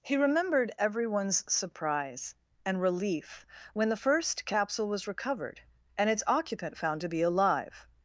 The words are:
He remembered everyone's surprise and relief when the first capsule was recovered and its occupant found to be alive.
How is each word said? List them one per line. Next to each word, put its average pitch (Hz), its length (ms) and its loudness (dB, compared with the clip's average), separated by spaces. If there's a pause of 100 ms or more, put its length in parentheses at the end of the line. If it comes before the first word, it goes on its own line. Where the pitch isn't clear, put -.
He 277 140 0
remembered 285 600 4
everyone's 208 720 0
surprise 147 800 -4 (300)
and 190 160 0
relief 180 680 0 (280)
when 220 160 2
the 220 60 2
first 294 520 0
capsule 208 440 -2
was 202 180 -4
recovered 202 540 -6 (360)
and 208 120 4
its 214 180 0
occupant 240 500 0
found 156 240 -2
to 180 60 -4
be 160 140 0
alive. 175 680 2 (160)